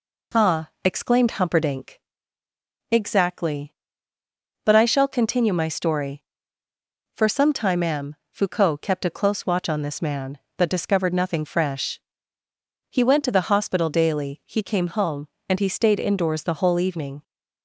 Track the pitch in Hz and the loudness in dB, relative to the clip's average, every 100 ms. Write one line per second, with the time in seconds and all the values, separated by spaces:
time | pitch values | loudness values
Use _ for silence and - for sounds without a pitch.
0 | _ _ _ 226 208 160 160 _ 185 - | _ _ _ 0 2 0 -6 _ -4 -4
1 | - 247 240 - 180 165 151 135 - - | 0 2 2 0 0 2 0 -4 -12 -20
2 | _ _ _ _ _ _ _ _ _ 233 | _ _ _ _ _ _ _ _ _ 0
3 | 202 202 180 - 160 147 143 _ _ _ | 2 0 0 -2 -4 -4 -8 _ _ _
4 | _ _ _ _ _ _ - 214 233 277 | _ _ _ _ _ _ 4 4 4 2
5 | 269 - 226 247 226 180 160 - 170 151 | 0 0 0 2 2 2 -2 -2 -2 -2
6 | 139 139 _ _ _ _ _ _ _ _ | -4 -8 _ _ _ _ _ _ _ _
7 | _ - 214 - 302 277 202 180 170 151 | _ -2 0 4 2 2 0 0 0 -2
8 | 143 151 _ - 196 - 185 147 - 185 | -6 -12 _ -4 -4 2 2 2 -4 -2
9 | 180 - 202 208 - 180 - 151 147 - | -2 0 -2 0 -2 -2 -2 -4 -4 -4
10 | 156 143 135 151 _ - 180 180 - 190 | -4 -4 -6 -12 _ -4 -2 0 0 0
11 | 185 180 185 160 151 - 151 135 - - | 2 0 0 -2 -2 -2 -2 -4 -8 -10
12 | _ _ _ _ _ _ _ _ _ - | _ _ _ _ _ _ _ _ _ 0
13 | 240 294 277 190 - 208 214 175 165 165 | 4 2 2 -2 2 0 0 -2 0 2
14 | 165 151 143 139 _ 220 - 202 175 214 | 2 0 -4 -8 _ -6 -2 -2 -2 -2
15 | 180 143 147 _ - 214 190 - 220 208 | -2 -4 -10 _ -4 -2 -2 2 2 2
16 | - 196 165 156 - 160 180 175 185 170 | 0 0 0 -2 -4 0 0 2 -2 -4
17 | 139 143 _ _ _ _ | -8 -10 _ _ _ _